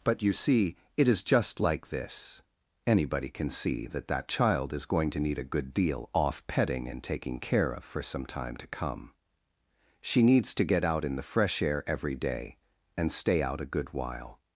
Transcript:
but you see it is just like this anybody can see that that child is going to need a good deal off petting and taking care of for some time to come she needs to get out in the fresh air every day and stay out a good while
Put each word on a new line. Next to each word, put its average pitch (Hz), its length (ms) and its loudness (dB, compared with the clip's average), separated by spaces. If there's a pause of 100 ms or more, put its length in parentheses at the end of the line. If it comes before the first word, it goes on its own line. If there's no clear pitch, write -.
but 113 180 2
you 101 120 4
see 104 420 2 (220)
it 143 100 4
is 113 160 2
just - 360 2
like 80 300 0
this - 520 -8 (460)
anybody 71 420 2
can 73 200 -4
see 57 380 -2
that 67 200 -6
that 69 200 -2
child 76 460 2
is 73 120 -6
going 80 260 2
to 78 80 -4
need 73 180 0
a 67 60 -4
good 67 300 -4
deal 71 400 0
off 73 340 0
petting 65 400 -2
and 62 160 -8
taking 65 360 -4
care 87 320 0
of 60 120 -10
for - 180 -8
some 69 240 -6
time 60 320 -8
to - 100 -14
come 58 460 -6 (880)
she - 220 4
needs 123 320 6
to 104 80 2
get 87 200 4
out 80 220 0
in 67 100 -2
the 67 80 -4
fresh - 380 0
air 73 240 0
every 73 300 -2
day 62 420 -4 (400)
and 82 140 0
stay 87 300 2
out 67 200 -4
a 71 40 -6
good 69 280 -4
while 60 480 -8 (140)